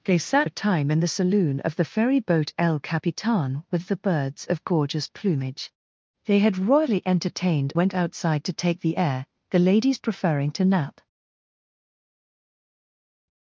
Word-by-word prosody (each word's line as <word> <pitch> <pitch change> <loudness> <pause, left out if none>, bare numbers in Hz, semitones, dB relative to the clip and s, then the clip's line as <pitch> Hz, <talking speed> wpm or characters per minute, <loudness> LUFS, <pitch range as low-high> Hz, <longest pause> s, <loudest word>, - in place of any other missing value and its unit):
They 185 -3 +4
sat 275 - +2
a - - -2
time 170 -9 0
in 155 - +2
the 170 - +2
saloon 180 -6 +1
of 165 -1 -4
the 175 - +2
ferry 240 - +1
boat 170 - 0
El 165 -4 +1
Capitan 160 - -2
with 175 0 -3
the 200 - -1
birds 155 -7 -3
of 175 -3 -3
gorgeous 150 -4 -1
plumage 135 -9 -4 0.5
they 205 -2 +4
had 210 -3 +3
royally 235 -1 +3
entertained 175 -5 0
went 185 +3 +2
outside 165 -4 -1
to 185 - -3
take 175 +1 -1
the 165 -2 -2
air; 135 -8 -1 0.2
the 185 - +1
ladies 215 +9 +4
preferring 160 -10 -1
to 190 - -2
nap. 185 -6 +1
175 Hz, 150 wpm, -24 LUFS, 155-195 Hz, 0.5 s, They